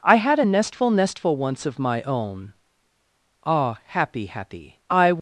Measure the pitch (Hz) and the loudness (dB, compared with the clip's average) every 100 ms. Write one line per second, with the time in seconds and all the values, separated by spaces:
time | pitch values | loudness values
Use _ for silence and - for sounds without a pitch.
0 | - 220 240 302 226 190 214 - 247 208 | 6 4 4 2 2 2 -2 -2 0 2
1 | 190 - 175 139 135 131 151 123 131 120 | 0 0 -2 0 -2 -4 -6 -4 -4 -4
2 | 135 131 104 95 95 _ _ _ _ _ | -4 -4 -4 -10 -14 _ _ _ _ _
3 | _ _ _ _ - 160 127 117 _ 185 | _ _ _ _ -2 0 0 -4 _ -4
4 | 156 120 98 107 95 87 73 _ _ 180 | -4 -4 -10 -10 -12 -14 -18 _ _ 4
5 | 175 170 | 4 4